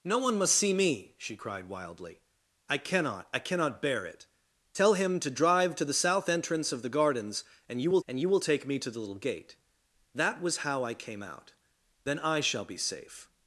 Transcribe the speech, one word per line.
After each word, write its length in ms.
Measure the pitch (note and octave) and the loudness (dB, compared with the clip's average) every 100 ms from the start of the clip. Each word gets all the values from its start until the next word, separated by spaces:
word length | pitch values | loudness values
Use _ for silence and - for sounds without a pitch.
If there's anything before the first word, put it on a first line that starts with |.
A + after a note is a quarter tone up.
No 140 | F3 A#3+ | 0 2
one 220 | B3+ G#3+ | 2 2
must 160 | F#3 | 4
see 180 | - G3+ | 4 4
me,' 400 | F#3+ F#3+ A2+ - _ | 4 2 2 -6 _
she 160 | - | -12
cried 340 | G#2+ A2+ G2 F#2 | -8 -8 -8 -8
wildly. 520 | F#2+ F2+ E2+ E2+ - _ _ _ _ - | -10 -10 -12 -14 -16 _ _ _ _ -4
I 120 | C#3+ | -4
cannot, 480 | - F3+ D3 F#2+ - | 0 0 0 -4 -4
I 60 | B2+ | -6
cannot 420 | - F3+ D3+ G#2 | -2 0 0 0
bear 240 | D3 A#2+ | -2 -2
it 220 | F2 - - _ _ _ _ | -4 -12 -20 _ _ _ _
Tell 200 | - G3+ | 4 4
him 260 | F#3+ F#3+ F3+ | 6 2 2
to 100 | D3 | -2
drive 460 | B2+ E3 F3+ F3+ | 2 4 6 4
to 100 | D#3 | 0
the 80 | C#3+ | 0
south 360 | C#3 F3+ F#3+ F#3 | 2 2 2 2
entrance 420 | E3+ - E3 D3+ | -2 0 -2 -2
of 100 | B2+ | -4
the 80 | A#2+ | -2
Gardens, 540 | C#3 D3+ B2 G#2 G2+ - - - | 2 4 2 -4 -8 -10 -20 -8
and 140 | B2 | -2
you 100 | D#3 | 2
will 120 | F#3 - | 2 2
and 140 | B2+ | -2
you 100 | F3 | 2
will 120 | F#3+ | 2
take 280 | E3 C#3+ C3 | 2 0 0
me 100 | C#3 | -4
to 140 | B2+ | -4
the 80 | A2+ | -8
little 160 | G#2 G2 | -8 -6
gate. 400 | C3+ E2+ - - _ _ _ _ _ | -6 -6 -12 -20 _ _ _ _ _
That 280 | B2 F3+ - | -2 -2 0
was 260 | F3 - D3 | -4 -2 -2
how 160 | C3+ | -2
I 100 | A#2+ | -2
came 300 | A#2 - G#2 | -6 -10 -10
out 300 | G2 D2 - _ _ _ _ _ | -12 -14 -18 _ _ _ _ _
Then 160 | C#3 C#3+ | -4 -2
I 220 | D#3 D#3 | 0 2
shall 240 | C#3 A#2 G2 | 0 -2 -6
be 120 | F#2 | -6
safe.' 520 | - F#2 - - - _ | -6 -6 -12 -18 -20 _